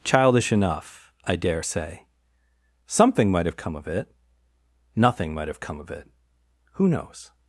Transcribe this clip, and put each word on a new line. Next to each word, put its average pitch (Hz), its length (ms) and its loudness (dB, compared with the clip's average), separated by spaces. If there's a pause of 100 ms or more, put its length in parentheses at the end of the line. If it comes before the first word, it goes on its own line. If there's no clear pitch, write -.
Childish 131 480 4
enough, 98 600 -2 (120)
I 92 100 0
dare 82 260 -2
say. 80 460 -8 (800)
Something 139 460 4
might 85 140 2
have 82 120 -4
come 80 180 -8
of 73 100 -12
it; 90 220 -6 (880)
nothing 110 380 0
might 76 160 -6
have 76 100 -10
come 76 200 -10
of 73 120 -16
it, - 160 -14 (680)
who 196 120 2
knows? - 440 -4 (160)